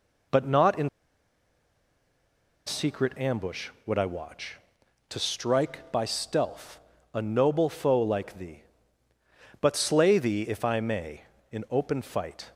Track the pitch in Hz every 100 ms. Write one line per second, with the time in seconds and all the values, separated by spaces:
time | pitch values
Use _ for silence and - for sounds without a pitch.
0 | _ _ _ 135 135 139 180 185 147 _
1 | _ _ _ _ _ _ _ _ _ _
2 | _ _ _ _ _ _ - - 151 -
3 | 131 - 135 117 92 - - - - 101
4 | 95 85 76 - - - _ _ _ _
5 | _ - - - 117 131 156 - - 123
6 | 113 - - 160 123 - - - _ _
7 | _ 113 107 113 139 151 156 - 147 127
8 | 110 101 98 92 90 73 _ _ _ _
9 | _ _ _ _ - - 147 - - 151
10 | 175 196 120 104 107 107 117 113 113 104
11 | 80 76 - _ _ 110 110 131 147 139
12 | - 107 82 - -